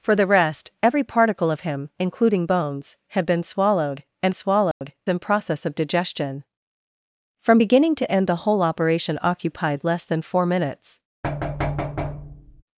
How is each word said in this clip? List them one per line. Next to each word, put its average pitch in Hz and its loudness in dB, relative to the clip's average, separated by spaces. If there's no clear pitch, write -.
For 220 2
the 196 2
rest, 175 2
every 262 2
particle 226 0
of 156 -4
him, 143 -6
including 185 2
bones, 151 -2
had 180 -2
been 170 0
swallowed, 170 -2
and 190 0
swallowed 190 -2
in 180 0
process 202 -2
of 151 -4
digestion. 147 -4
From 233 6
beginning 262 6
to - -4
end 190 2
the 170 -2
whole 208 2
operation 165 0
occupied 170 -2
less 170 -2
than 165 -2
four 180 -2
minutes. 175 -2